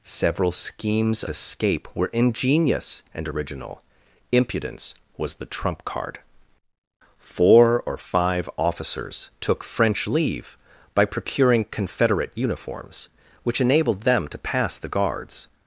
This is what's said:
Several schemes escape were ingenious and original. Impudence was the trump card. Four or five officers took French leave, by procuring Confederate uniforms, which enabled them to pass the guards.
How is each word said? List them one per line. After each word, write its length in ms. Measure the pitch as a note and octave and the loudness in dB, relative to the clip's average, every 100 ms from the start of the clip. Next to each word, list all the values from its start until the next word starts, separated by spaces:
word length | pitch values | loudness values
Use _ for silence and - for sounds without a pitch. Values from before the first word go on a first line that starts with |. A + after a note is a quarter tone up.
Several 480 | - - F2 E2 F2+ | -2 0 0 0 -2
schemes 720 | - - - G#2+ G#2+ A2 G#2+ - | 0 -4 -4 -2 0 0 0 -2
escape 580 | F2 - - G#2 E2+ - | -2 -2 0 0 -2 -4
were 120 | - F#2 | -4 -2
ingenious 960 | A2+ B2 A#2 B2+ D3+ D#3+ D2 - - - | 2 0 2 0 2 2 0 0 -4 -6
and 160 | E2+ D#2 | -8 -6
original. 560 | D2 D2 C#2 A1+ G1+ _ _ _ _ _ | -6 -6 -8 -12 -14 _ _ _ _ _
Impudence 640 | B2 B2+ F2 C#2+ A1 - - _ - | 0 2 -4 -6 -8 -12 -12 _ -6
was 160 | - | -6
the 120 | - - | -6 -10
trump 380 | - - - | -4 -4 -4
card. 360 | - - G1+ - _ - _ _ _ _ _ _ _ _ | -8 -8 -8 -12 _ -20 _ _ _ _ _ _ _ _
Four 640 | - - F2+ A#2 A#2 A#2+ - | -16 4 8 8 8 4 -2
or 100 | C#2 | -8
five 520 | - F2+ F2+ F2+ F2 - | -2 0 2 0 -4 -2
officers 760 | E2 - - - G1+ - - _ | -2 -2 -6 -6 -8 -10 -14 _
took 240 | - F#2+ | -2 -2
French 420 | - - A2 G#2 - | -4 2 2 2 -2
leave, 500 | C#3+ C#3+ C#2 - - _ - _ | -2 -2 -4 -10 -20 _ -20 _
by 100 | - | 0
procuring 600 | G#2 - - - B2+ A#2 G#2+ | 0 0 -6 2 4 4 0
Confederate 640 | - F#2+ - A#2 F#2 C#2+ | -4 -6 0 2 2 -2
uniforms, 760 | - B2 - - A#1+ - - - _ _ _ | -4 -4 -4 -8 -12 -12 -12 -14 _ _ _
which 160 | - - | -2 2
enabled 420 | B2 D3 C#3 G2 | 4 4 4 2
them 260 | A2 B2 D2 | 2 2 0
to 100 | - | -8
pass 400 | - B2+ A2+ - | -4 -2 -2 -4
the 100 | D#2+ | -4
guards. 600 | G2 G2 G#1 - - - _ | -2 -2 -2 -8 -12 -14 _